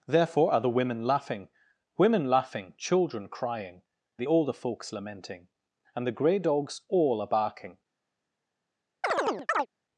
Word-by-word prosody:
"Therefore 165 +2 +4
are - - +4
the 130 - +2
women 120 -1 0
laughing, 130 -7 -1 0.5
Women 215 -10 +4
laughing, 130 -7 0
children 165 - 0
crying, 100 -7 -7 0.4
The - - -3
older 160 -6 +3
folks 120 -4 -7
lamenting, 100 -4 -11 0.5
And 120 - -5
the 125 -3 -3
grey 165 +8 +3
dogs 145 -5 -1
all 150 - +3
are 105 - -5
barking. 110 -1 -2
125 Hz, 120 wpm, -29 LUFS, 110-155 Hz, 0.5 s, Therefore